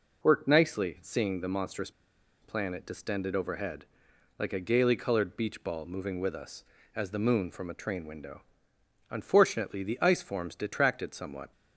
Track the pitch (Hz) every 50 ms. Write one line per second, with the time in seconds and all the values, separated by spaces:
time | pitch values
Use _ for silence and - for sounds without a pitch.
0 | _ _ _ _ - - 139 - - 135 147 160 170 - - 110 98 90 76 -
1 | - - - 123 110 98 95 87 87 92 95 98 95 90 - - 92 - _ _
2 | _ _ _ _ _ _ _ _ _ - - 110 101 92 90 85 - - 92 -
3 | - - 101 98 92 95 90 95 87 90 85 78 104 90 78 71 - _ _ _
4 | _ _ _ _ _ _ _ - 107 101 - 95 90 98 117 123 127 123 120 -
5 | - - 120 110 101 87 - - 113 107 - - _ 95 85 80 76 85 90 95
6 | 92 98 92 90 92 95 78 76 71 - - - _ _ _ _ - _ _ 113
7 | 104 92 98 104 107 120 123 107 92 85 - - 92 85 85 - - 110 98 90
8 | 80 78 78 78 71 71 73 - - _ _ _ _ _ _ _ _ _ _ _
9 | _ _ 123 113 - - - 202 196 - - - 101 - - 98 98 98 120 -
10 | 156 180 180 - - - 101 92 87 85 - - 104 104 - - 139 131 - -
11 | 92 78 - - - 76 69 69 67 - _ _ _ _ _